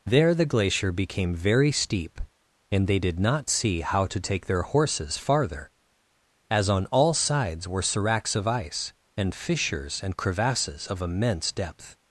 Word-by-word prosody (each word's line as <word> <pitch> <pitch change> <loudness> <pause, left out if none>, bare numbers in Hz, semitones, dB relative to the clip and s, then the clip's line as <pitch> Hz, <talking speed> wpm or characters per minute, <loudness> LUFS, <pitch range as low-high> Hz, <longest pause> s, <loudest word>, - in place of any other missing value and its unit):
There 150 +10 +6
the 170 0 +3
glacier 100 - +1
became 90 -1 -3
very 110 - +4
steep, 95 - -2 0.5
and 95 -1 +2
they 100 -1 +3
did 90 -2 -2
not 130 +9 +1
see 95 -8 +2
how 95 +3 +1
to 105 +3 -5
take 95 0 -3
their 90 -2 0
horses 120 - 0
farther, - - -1 0.8
as 105 -2 +2
on 95 -2 +2
all 145 +6 +4
sides 135 - 0
were 95 +1 -3
seracs 110 +4 +1
of 110 -1 -1
ice, 115 0 -3 0.2
and 95 -4 -2
fissures 75 - -2
and 95 -2 -6
crevasses 95 - -1
of 100 -2 -6
immense 90 -1 -1
depth. - - -9
100 Hz, 160 wpm, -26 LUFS, 90-120 Hz, 0.8 s, There